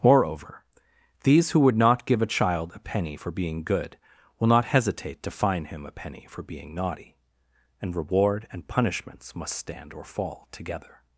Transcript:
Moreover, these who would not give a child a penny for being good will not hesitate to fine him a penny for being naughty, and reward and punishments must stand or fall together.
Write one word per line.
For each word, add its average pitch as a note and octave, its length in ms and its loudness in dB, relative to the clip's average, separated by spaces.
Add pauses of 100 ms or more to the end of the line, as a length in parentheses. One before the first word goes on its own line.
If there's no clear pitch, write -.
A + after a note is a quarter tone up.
Moreover, G2+ 600 2 (600)
these D#3 280 4
who D#3+ 80 4
would C3 180 6
not A#2 280 4
give A2+ 160 2
a A2+ 60 2
child E2+ 460 0
a - 60 -16
penny E2 360 -4
for D2+ 180 -8
being D#2+ 320 -4
good F2 340 -4 (420)
will A2+ 80 2
not A#2 200 6
hesitate G#2+ 560 -2
to - 80 -6
fine F#2 340 -2
him D2+ 200 -12
a C#2+ 60 -12
penny - 380 -14
for - 140 -14
being D2+ 300 -14
naughty, F2 440 -6 (640)
and F2+ 140 -6
reward F#2+ 580 0
and - 140 -12
punishments - 680 -4
must - 220 -8
stand D2 360 -14
or D#2 120 -14
fall - 460 -8
together. - 520 -12 (140)